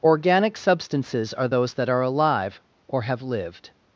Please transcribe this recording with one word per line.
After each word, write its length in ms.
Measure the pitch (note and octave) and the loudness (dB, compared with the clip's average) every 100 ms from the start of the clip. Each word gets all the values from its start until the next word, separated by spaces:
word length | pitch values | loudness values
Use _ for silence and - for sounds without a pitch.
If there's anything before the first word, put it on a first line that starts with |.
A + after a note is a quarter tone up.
Organic 540 | D#3+ D#3 E3+ F#3 G#3+ G#3+ | 4 4 4 2 2 0
substances 760 | - F3 - C#3+ B2+ B2 A2 | 0 0 0 -4 -2 -4 -4
are 140 | - B2+ | -4 0
those 260 | B2 B2 | 0 0
that 160 | - B2 | -2 -2
are 120 | B2+ | 0
alive 600 | B2+ C#3 D#3 B2+ G3 - _ _ - | 0 0 0 0 -4 -10 _ _ -6
or 140 | C3+ | -6
have 200 | A2+ B2 | -4 -6
lived. 480 | C3 A#2 F2 - - _ _ | -4 -6 -6 -12 -20 _ _